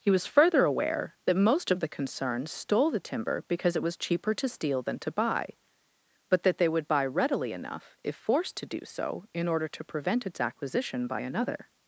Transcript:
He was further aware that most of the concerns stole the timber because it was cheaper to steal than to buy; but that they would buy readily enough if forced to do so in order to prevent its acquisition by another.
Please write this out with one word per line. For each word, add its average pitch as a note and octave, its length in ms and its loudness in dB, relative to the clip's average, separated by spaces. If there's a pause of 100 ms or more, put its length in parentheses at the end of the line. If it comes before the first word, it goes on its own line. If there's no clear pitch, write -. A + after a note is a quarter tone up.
He - 60 4
was F#3+ 160 4
further D4+ 400 6
aware C3+ 500 0 (100)
that F3+ 100 4
most G#3 340 4
of G#3 100 2
the - 80 -2
concerns C3 640 -4
stole C4 380 0
the C4 100 -2
timber F#2+ 480 -4
because F3 280 0
it C3+ 80 0
was E3+ 120 -2
cheaper - 380 -2
to B3 160 -2
steal C#3 320 -2
than C#3 160 -4
to - 140 -6
buy; F#3 380 -2 (760)
but F#3 140 2
that F3+ 160 2
they F3 100 4
would D#3+ 200 0
buy C#3+ 180 2
readily D3 480 -2
enough - 500 -10
if E3 120 -4
forced - 420 -2
to - 80 -8
do - 180 -6
so - 480 -6
in E3+ 160 -2
order D#3+ 200 0
to - 160 -10
prevent F3+ 420 -2
its - 160 -6
acquisition B2+ 640 -2
by A#2+ 160 -4
another. C3+ 500 -4 (180)